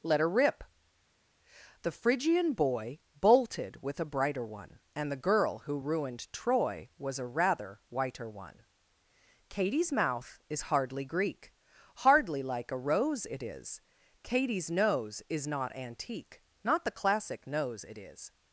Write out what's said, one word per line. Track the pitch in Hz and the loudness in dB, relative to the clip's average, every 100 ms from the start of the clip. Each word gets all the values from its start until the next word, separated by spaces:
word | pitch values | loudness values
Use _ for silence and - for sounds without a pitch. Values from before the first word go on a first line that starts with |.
Let | 165 151 | 2 2
her | 165 | 4
rip! | 202 277 - - _ _ _ _ _ _ _ _ - - _ | 4 2 2 -20 _ _ _ _ _ _ _ _ -20 -20 _
the | 170 | -8
Phrygian | - 233 254 294 339 339 | 0 0 2 4 4 2
boy | 220 143 120 113 151 _ _ | 2 2 0 -6 -12 _ _
Bolted | 202 254 240 - 101 - | 8 8 6 -6 -8 -6
with | 135 - | -6 -4
a | |
brighter | 156 139 139 131 | -4 0 0 0
one; | 113 104 90 - _ | -6 -8 -14 -20 _
And | 151 147 | -6 -4
the | 139 | -2
girl | 175 214 139 104 | 2 2 2 -2
who | - 147 | -4 -4
ruined | 135 160 139 120 - | -2 -2 -2 -8 -12
Troy | - 233 254 131 90 113 _ | -6 0 2 2 -2 -10 _
Was | 139 135 | -6 -4
a | 123 | -4
rather | 131 185 175 98 104 _ | 2 2 2 -4 -14 _
whiter | 123 131 - 117 | -4 -4 -4 -10
one. | 104 92 - _ _ _ _ _ _ _ _ _ | -10 -16 -18 _ _ _ _ _ _ _ _ _
Katie's | - 190 277 339 | -2 0 2 0
mouth | 254 151 123 - - _ | 2 0 0 -6 -20 _
is | 151 - | -8 2
hardly | 147 131 135 | 2 2 -4
Greek | 135 165 196 - - _ _ - - - | -4 0 -2 -4 -18 _ _ -20 -20 2
Hardly | 262 294 208 143 | 6 6 6 -2
like | 131 123 - | -2 -4 -4
a | 131 | -4
rose | 135 165 294 269 - | 2 2 2 -2 -6
it | 127 | -6
is: | 117 71 58 - _ _ _ _ | -6 -8 -12 -14 _ _ _ _
Katie's | - 247 262 202 160 | -2 0 0 -2 -2
nose | 170 214 147 107 110 - | 2 2 2 -2 -10 -4
is | 160 143 | -4 -2
not | 147 127 131 | -2 -4 -4
antique | 123 117 - 214 - - _ _ | -10 -10 -10 -10 -10 -20 _ _
Not | 220 330 | -2 0
the | - | -2
classic | - 196 208 - 117 - | -2 0 0 -2 -8 -4
nose | 147 135 110 | -4 -2 -6
it | 80 110 | -12 -14
is. | 92 - - _ _ | -14 -16 -18 _ _